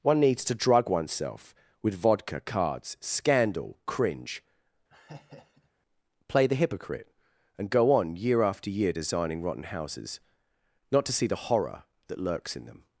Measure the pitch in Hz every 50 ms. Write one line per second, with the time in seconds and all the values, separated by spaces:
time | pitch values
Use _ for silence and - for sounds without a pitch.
0 | - 151 156 151 147 135 127 - - - 123 107 - 127 120 120 117 110 92 85
1 | 80 76 - - 76 65 52 - - - _ _ _ _ _ _ - 110 98 90
2 | 85 113 107 101 - - - 71 _ - 113 101 87 78 67 62 - - - _
3 | - - - - _ 147 139 127 117 107 87 82 64 - - _ _ - - -
4 | 123 95 73 64 64 - - - _ _ _ _ _ _ _ _ _ _ _ -
5 | _ - 151 - _ _ 147 - - _ _ _ _ _ _ _ _ _ _ _
6 | _ _ _ _ _ - - 139 135 127 135 127 165 - - 90 - - - -
7 | - _ _ _ _ _ _ _ _ _ _ - 101 101 - 120 117 131 143 120
8 | 90 80 85 87 107 123 123 117 110 98 98 - - 104 95 104 104 90 82 82
9 | 78 - - 85 85 80 80 82 85 90 67 58 80 - 101 87 78 71 - 62
10 | 53 - - - _ _ _ _ _ _ _ _ _ _ _ _ _ _ 135 139
11 | 139 - 120 - 123 104 98 - - - 120 107 87 60 - - - _ _ _
12 | _ - - - 92 92 85 - _ - - 67 58 58 55 - _ _ _ _